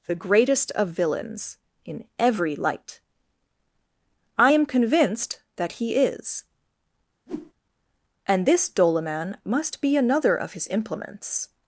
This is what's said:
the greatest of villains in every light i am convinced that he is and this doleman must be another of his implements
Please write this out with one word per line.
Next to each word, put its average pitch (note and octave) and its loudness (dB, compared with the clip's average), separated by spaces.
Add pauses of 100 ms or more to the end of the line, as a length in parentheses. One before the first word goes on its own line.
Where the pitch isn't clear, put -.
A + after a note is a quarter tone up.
the F3 -2
greatest G#3+ 2
of G3 -2
villains - -4 (280)
in D3+ -12 (120)
every G#3 2
light - -6 (1300)
i B3+ 6
am D4+ 4
convinced A#3 0 (160)
that F3 -4
he A#3 -4
is - -2 (1800)
and F#3 2
this E4+ 2
doleman E3 0
must B3+ -4
be C#4+ 2
another B3+ 2
of - -6
his - -10
implements - -6 (180)